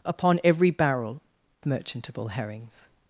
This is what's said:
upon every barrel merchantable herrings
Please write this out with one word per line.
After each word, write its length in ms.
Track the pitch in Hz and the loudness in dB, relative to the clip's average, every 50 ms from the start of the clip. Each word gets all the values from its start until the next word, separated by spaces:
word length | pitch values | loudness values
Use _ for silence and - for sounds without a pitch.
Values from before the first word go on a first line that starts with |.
| _ | _
upon 360 | - 165 - - 180 175 175 - | -8 -6 0 4 4 4 6 4
every 280 | 175 165 160 180 180 | 2 4 6 4 2
barrel 500 | 160 - 156 143 135 127 117 107 120 151 _ _ _ _ _ _ _ _ - | 4 2 2 2 2 0 -4 -6 -8 -10 _ _ _ _ _ _ _ _ -2
merchantable 640 | 151 135 120 - - - 127 - - 120 113 113 110 | -2 -2 -2 -4 -8 -10 -10 -12 -10 -10 -8 -8 -6
herrings 640 | 95 135 110 107 107 110 117 113 - - - _ _ _ _ | -6 -6 -8 -8 -10 -14 -16 -18 -20 -20 -20 _ _ _ _